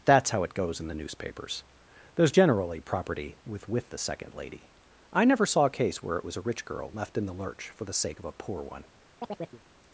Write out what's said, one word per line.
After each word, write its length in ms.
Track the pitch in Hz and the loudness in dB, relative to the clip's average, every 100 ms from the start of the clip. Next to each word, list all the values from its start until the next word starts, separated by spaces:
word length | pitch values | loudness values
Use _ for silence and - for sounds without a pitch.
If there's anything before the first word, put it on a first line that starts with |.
That's 260 | - 139 - | 8 8 6
how 120 | 107 | -2
it 120 | 85 | -2
goes 240 | - 90 80 | -2 -2 -2
in 80 | 80 | -6
the 80 | |
newspapers. 680 | 78 71 - - - - - - - - - - | -6 -8 -8 -10 -10 -10 -12 -12 -20 -20 -20 -8
There's 160 | - 160 | 2 6
generally 520 | - 185 104 90 82 | 8 6 6 0 -6
property 560 | - 95 87 82 73 - | -4 -4 -2 -6 -6 -12
with 240 | - 101 - | -12 -12 -4
with 200 | 120 - | -4 -4
the 100 | 80 | -8
second 340 | - 76 - | -6 -8 -10
lady. 380 | - 69 - - _ _ - _ | -12 -12 -14 -18 _ _ -20 _
I 120 | 175 | 4
never 200 | 240 262 | 6 6
saw 200 | 208 170 | 4 4
a 60 | 139 | 4
case 320 | - 113 - | 2 -2 -2
where 140 | 98 85 | -4 -4
it 80 | |
was 120 | 87 92 | -4 -6
a 40 | |
rich 240 | 101 117 | -4 -6
girl 280 | - - 69 | -6 -8 -8
left 240 | 110 104 120 | -8 -6 -4
in 100 | 101 | -4
the 80 | |
lurch 360 | 90 98 - - | -6 -8 -10 -16
for 120 | - 98 | -10 -6
the 80 | |
sake 260 | - - 76 | -4 -4 -6
of 60 | |
a 80 | 82 | -12
poor 300 | - - 87 | -10 -8 -8
one." 220 | 71 69 - - _ _ 233 208 - 117 _ _ _ | -8 -12 -16 -20 _ _ -12 -10 -12 -14 _ _ _